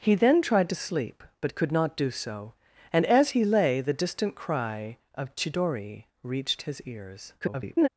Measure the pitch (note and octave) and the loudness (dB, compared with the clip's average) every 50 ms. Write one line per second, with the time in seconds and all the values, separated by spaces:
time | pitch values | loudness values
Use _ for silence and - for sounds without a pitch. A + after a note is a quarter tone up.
0 | - A3 G#3 F3+ A3+ B3 D4+ F4 D#4+ - A#3 G3 F3+ E3+ F#3+ - - - F3+ D#3 | 4 4 4 6 6 6 6 4 4 4 4 2 4 2 -2 -6 -6 -4 -2 -2
1 | A#2 G2+ - _ - - _ _ - C#3 - - F#3 C#3 D#3 E3 D#3+ D3+ - - | -2 -4 -8 _ -20 -20 _ _ -6 -6 -2 -2 -2 0 2 0 0 -2 -2 -2
2 | C#3+ C3 A#2 - - A#2+ G#2+ G#2 G#2 A2+ - _ _ _ _ _ - - - E3 | -4 -4 -4 -6 -10 -8 -8 -10 -12 -14 -16 _ _ _ _ _ -12 0 0 2
3 | F3+ - A#3+ C4 D4 C#4+ - B3 A3 G3+ A3 G#3+ F3+ C#3 B2+ C3+ B2+ C#3+ C#3+ - | 4 6 6 6 4 4 2 0 2 4 4 4 4 4 2 0 0 -2 -2 -2
4 | F3+ F3 - - G#3+ G3+ - - - - D#3 C3+ A#2+ A2 A2 G#2+ G#2+ A2 A#2+ _ | -4 -4 -2 -4 -4 -4 -4 -8 -6 -4 -2 -2 -2 -4 -6 -6 -8 -10 -12 _
5 | _ _ _ - C#3 C3 _ - - D#3+ C#3 F3+ F3+ E3+ C#3+ G#2+ G2+ G#2 G#2+ G#2+ | _ _ _ -10 -10 -8 _ -6 -6 -4 -2 -2 -2 -2 -2 -4 -8 -10 -14 -16
6 | - _ _ _ - B2 B2+ C3+ C3 - - - - D#3 C#3 - - B2+ A#2+ G#2+ | -18 _ _ _ -8 -6 -6 -4 -4 -4 -6 -6 -6 -10 -10 -10 -10 -12 -12 -12
7 | G2 F#2+ F#2+ G2+ - - _ _ - - G#2 C3+ B2 F#2+ - - D4 C4+ _ | -12 -14 -14 -16 -18 -20 _ _ -6 -4 -4 -4 -8 -2 2 2 2 4 _